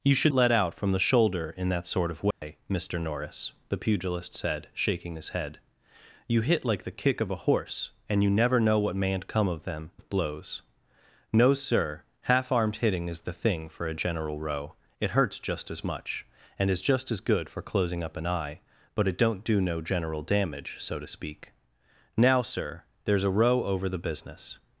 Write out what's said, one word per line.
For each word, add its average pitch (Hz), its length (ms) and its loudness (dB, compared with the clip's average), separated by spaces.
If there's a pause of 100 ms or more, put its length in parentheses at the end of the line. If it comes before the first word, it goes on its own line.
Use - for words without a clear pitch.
"You 139 120 6
should 143 180 2
let 123 180 4
out 101 220 2
from 98 180 0
the 95 80 2
shoulder 92 560 2
in 92 140 -2
that 87 180 0
sort 87 220 0
of 80 140 -6
way, 80 340 -2 (100)
Mister 90 320 -2
Norris," 76 540 -4 (160)
the 98 80 0
pugilist 92 580 -2
said, 78 380 -4
shaking 85 440 -4
his 78 120 -8
head; 76 300 -6 (680)
"you 113 140 2
hit 139 240 0
like 110 180 0
the - 140 -10
kick - 240 0
of 98 80 -2
a 92 160 -6
horse, - 460 0 (180)
and 101 140 2
you 101 80 4
never 120 280 2
know 110 200 4
what 101 160 0
mayn't 95 320 0
come 107 200 0
of 82 180 -4
them 80 300 -6
of - 140 -20
blows. 80 520 -4 (720)
No, 127 220 8
sir; 87 480 0 (180)
half 127 300 2
armed 110 240 2
hitting 90 320 2
is 85 140 -6
the 87 120 -6
thing 80 340 -2
for 82 200 -6
a 80 80 -2
general 80 440 -2
row; 73 360 -4 (240)
it 98 180 0
hurts 123 220 0
just - 320 -4
as 82 120 -4
much, - 400 -6 (360)
and 98 100 2
is 90 100 2
just - 300 0
as 101 100 0
good 90 300 0
for - 140 -8
closing 87 400 0
up 80 140 -6
an 82 100 -4
eye, 80 320 -4 (340)
but 98 140 2
it 90 100 -2
don't 113 260 2
do 104 160 2
no 85 220 0
general 80 400 -2
damage, 80 560 -2
so 78 220 -6
to 73 80 -8
speak. - 440 -10 (640)
Now, 127 280 4
sir, 82 400 -6 (220)
there's 98 180 4
a 95 100 2
row 120 300 4
over 95 260 0
the 90 80 -2
business. 80 640 -4 (200)